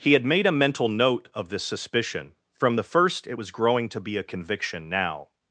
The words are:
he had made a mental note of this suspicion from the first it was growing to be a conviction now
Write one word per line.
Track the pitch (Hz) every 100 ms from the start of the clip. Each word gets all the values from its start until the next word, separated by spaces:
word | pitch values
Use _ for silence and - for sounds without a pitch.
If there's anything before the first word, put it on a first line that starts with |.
he | 147
had | 139
made | 127 175 202
a |
mental | 147 139 139 120
note | 107 127 123 -
of | 107 90
this | 98
suspicion | - - - 117 117 85 71 _ _
from | _ 127 117
the | -
first | 170 180 - -
it |
was | 120 101
growing | - 117 123 117
to | 117
be | 98 101
a |
conviction | - 92 85 101 - 87 80
now | 95 90 73 71 _ _